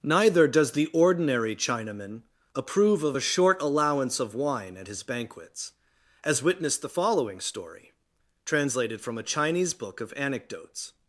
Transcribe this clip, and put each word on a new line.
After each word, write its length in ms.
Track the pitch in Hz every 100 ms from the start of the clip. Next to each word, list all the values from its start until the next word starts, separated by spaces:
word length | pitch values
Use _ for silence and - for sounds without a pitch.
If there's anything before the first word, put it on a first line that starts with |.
Neither 440 | 143 170 220 170 151
does 240 | 151 143
the 160 | 147 156
ordinary 680 | 160 175 175 151 123 113
Chinaman 680 | 104 - 117 110 104 101 113 _ _ _ 135
approve 480 | - 196 208 196
of 140 | 151 135
a 40 |
short 400 | - - 185 185
allowance 600 | 151 147 147 143 127 -
of 160 | 117 110
wine 420 | 143 127 95 92
at 120 | 95
his 160 | 101
banquets, 680 | - 120 113 - 82 - - _ _ _ _ _
as 180 | 156 143
witness 340 | 147 185 151 -
the 120 | 135
following 500 | - 202 202 113 95
story, 540 | - 107 85 85 - _ _ _ _ _
translated 560 | - 151 143 131 113 107
from 180 | - 117
a 60 |
Chinese 500 | 110 151 151 175 180
book 280 | - 104 -
of 120 | 110 139
anecdotes. 760 | 139 123 - 90 - - - _